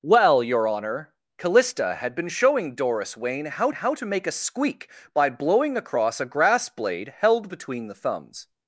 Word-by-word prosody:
"Well, - - +7
your 115 -2 +1
Honor, 110 +8 -5 0.2
Callista 245 +8 +3
had 125 0 -6
been 170 - -4
showing 175 - +2
Doris 120 0 -2
Wayne 125 +6 -5
how 230 - -1
how 275 -2 -2
to 275 -5 -8
make 195 -2 -3
a 165 - -1
squeak 280 - -3 0.2
by 145 -2 +3
blowing 185 - +1
across - - -1
a - - -2
grass - - +3
blade - - -6
held 220 0 +3
between 130 -10 -9
the 100 - -12
thumbs. - - -7
170 Hz, 175 wpm, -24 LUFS, -, 0.2 s, Well